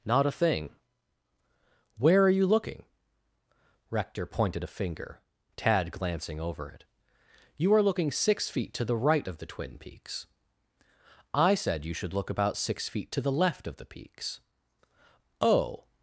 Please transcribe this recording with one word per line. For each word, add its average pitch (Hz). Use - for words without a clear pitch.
"Not 127
a 143
thing." 104
"Where 170
are 190
you 190
looking?" -
Rector 104
pointed 90
a 87
finger, -
Tad 95
glancing 85
over 80
it. -
"You 190
are 214
looking 180
six -
feet -
to 120
the 120
right 139
of 87
the -
twin 69
peaks. -
I 175
said 82
you 82
should 85
look 98
about 101
six -
feet -
to 135
the 135
left 156
of 80
the -
peaks." -
"Oh!" 180